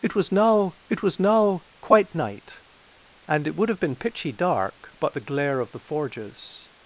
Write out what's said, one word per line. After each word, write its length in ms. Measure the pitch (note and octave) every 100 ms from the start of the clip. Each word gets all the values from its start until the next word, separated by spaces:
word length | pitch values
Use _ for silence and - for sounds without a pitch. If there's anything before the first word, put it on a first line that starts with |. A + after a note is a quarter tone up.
It 140 | A3
was 160 | G#3 F3
now 420 | F#3+ A3+ G#3+ F#3+ - -
it 140 | G3+
was 160 | G3+ -
now 420 | F#3+ A3 G#3 F#3 - _
quite 340 | - A3 F#3+
night, 460 | E3 A2+ G2+ - - - - - - - - -
and 200 | D3+ D3+
it 80 |
would 140 | D#3+ A3
have 100 | G#3
been 160 | E3
pitchy 380 | B2+ D#3 - D3+
dark 580 | A2+ F3+ B2 F#2+ - - -
but 180 | D#3
the 100 | C#3+
glare 400 | A2+ C#3+ C#3+ C3+
of 100 | A#2
the 80 | -
forges. 920 | - D3+ C#3+ - G#2 - - - - -